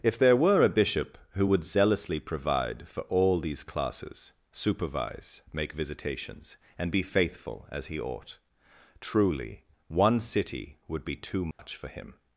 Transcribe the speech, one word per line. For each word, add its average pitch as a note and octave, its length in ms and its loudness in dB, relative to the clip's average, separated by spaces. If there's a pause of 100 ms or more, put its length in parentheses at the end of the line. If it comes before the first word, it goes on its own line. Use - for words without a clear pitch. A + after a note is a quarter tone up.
If A2+ 140 2
there B2+ 180 8
were E3+ 280 4
a G#2 140 4
bishop - 380 0 (180)
who G2 120 2
would G2 200 4
zealously G2 560 2
provide C2+ 680 -2
for - 220 -8
all F#2 280 4
these D2+ 260 -4
classes, - 680 -4 (180)
supervise, - 920 -4 (100)
make D#2 220 -4
visitations D2 840 -6 (220)
and F2 120 -2
be F#2+ 120 2
faithful - 680 -2
as - 180 -6
he D2+ 120 -6
ought, A#1+ 380 -10 (640)
truly, C#2 600 0 (240)
one G#2 320 4
city D2 580 -2 (100)
would D#2+ 160 -6
be C#2+ 120 -4
too F#2 300 -4
much - 300 -10
for C#2 120 -14
him. - 300 -14 (180)